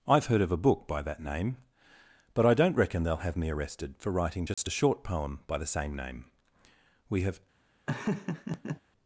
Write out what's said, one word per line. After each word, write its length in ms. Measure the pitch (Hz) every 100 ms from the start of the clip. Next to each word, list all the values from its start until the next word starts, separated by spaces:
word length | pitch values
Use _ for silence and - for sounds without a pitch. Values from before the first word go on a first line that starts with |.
| -
I've 200 | 147 143
heard 140 | 113
of 100 | 90
a 60 | 85
book 300 | 131 - -
by 140 | 76
that 180 | 73 73
name, 360 | 76 76 104 127 _ _ _ - _ _ _
but 120 | -
I 100 | 117
don't 200 | 120 180
reckon 280 | 131 98 90
they'll 140 | 82 80
have 200 | 87 85
me 140 | 80
arrested 440 | 76 69 - 71 -
for 120 | 107
writing 360 | 92 85 92 82
just 240 | 98 -
a 40 |
short 320 | - 143 -
poem 360 | - 85 73 69 -
by 100 | 73
the 80 | -
same 300 | 82 73 71
name. 300 | 65 62 64 _ _ _ _ _ _ _ _
We 120 | 98
have 200 | 95 90 _ _ _ _ - - - - - 156 - - - 151 _ _